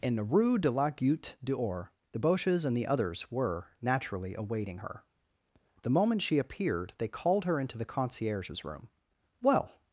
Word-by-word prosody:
In 125 -3 +1
the 110 - -1
Rue 220 - +5
de 155 - +3
la 140 +4 +2
Goutte 150 +2 0
d'Or 120 -9 -3 0.2
the 115 - -5
Boches 175 +2 +3
and 125 -3 +1
the 120 -1 -1
others 95 -11 -1
were 120 -9 -2 0.2
naturally 100 -7 -1
awaiting 105 -3 -5
her. - - -11 0.8
The - - -3
moment 205 - +4
she 155 -4 +3
appeared 115 - -2
they 115 - -2
called 185 +4 +2
her 175 -4 +1
into 130 -4 -5
the 115 - -4
concierge's 110 -6 -3
room. - - -11 0.5
Well! - - +4
130 Hz, 170 wpm, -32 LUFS, 110-160 Hz, 0.8 s, Rue